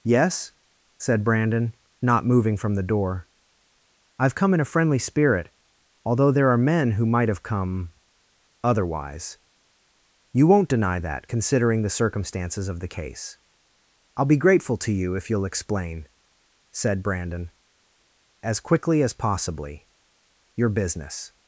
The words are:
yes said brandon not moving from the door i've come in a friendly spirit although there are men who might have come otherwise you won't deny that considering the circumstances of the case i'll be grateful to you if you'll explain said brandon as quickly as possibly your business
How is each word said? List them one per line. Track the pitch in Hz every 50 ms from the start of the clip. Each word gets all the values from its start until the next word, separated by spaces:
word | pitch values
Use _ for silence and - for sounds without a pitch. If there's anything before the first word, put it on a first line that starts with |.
| _
yes | 113 117 123 156 185 - - - - _ _ _ _ _ _ _ _ _
said | _ - - 120 107 104
brandon | 113 113 110 113 113 113 113 117 113 - _ _ _ _ _
not | - 123 120 113 -
moving | 120 123 123 107 110 107
from | 101 - 110 104
the | 98
door | 92 92 110 104 98 92 92 90 - _ _ _ _ _ _ _ _ _ _ _ _ _ _ _ _ _ _ -
i've | 127 135 -
come | - 196 196 185
in | 165
a | 143 -
friendly | - 165 165 156 143 120
spirit | - - _ 151 151 139 110 90 85 - _ _ _ _ _ _ _ _ _ _ _
although | 107 117 120 139 143
there | 131 143 139 131
are | 123
men | 117 123 139 165 170 143 120
who | 104 98 117
might | 113 117 120 120 110
have | 101 -
come | - - 113 101 95 92 92 92 87 85 _ _ _ _ _ _ _ _ _ _ _ _ _ _
otherwise | - 120 120 110 92 85 80 76 69 71 71 80 - - - _ _ _ _ _ _ _ _ _ _ _ _ _ _ _ _ _ _ _
you | - 123 147
won't | 165 196 208 190 -
deny | 135 117 104 92 90 90
that | 82 82 71 65 -
considering | - 120 117 107 - 139 127 120 117 113 113
the | 107 101 - - 117
circumstances | 107 - 104 92 - - 95 90 87 - 104 95
of | 98 90 85
the | 90
case | 87 - - 78 65 - - - - - _ _ _ _ _ _ _ _ _ _ _ _ _ _ _ _
i'll | - 139
be | 139 151 143 139
grateful | 185 190 170 - - - -
to | - -
you | 104 95 92 90 92
if | 95 - -
you'll | 113 101 98
explain | 92 - - - - 104 98 90 85 80 80 76 - _ _ _ _ _ _ _ _ _ _ _ _
said | - - - 117 101 95
brandon | 95 104 95 90 90 87 85 85 87 85 _ _ _ _ _ _ _ _ _ _ _ _ _ _ _ _ _ _
as | - 113 110 -
quickly | _ - 170 156 - 170 160 151
as | 139 113 -
possibly | - - 110 98 87 - - 82 76 76 71 76 73 _ _ _ _ _ _ _ _ _ _ _ _ _ _ _
your | - 120 113
business | 101 107 98 87 - 85 73 71 - - - - _ _ _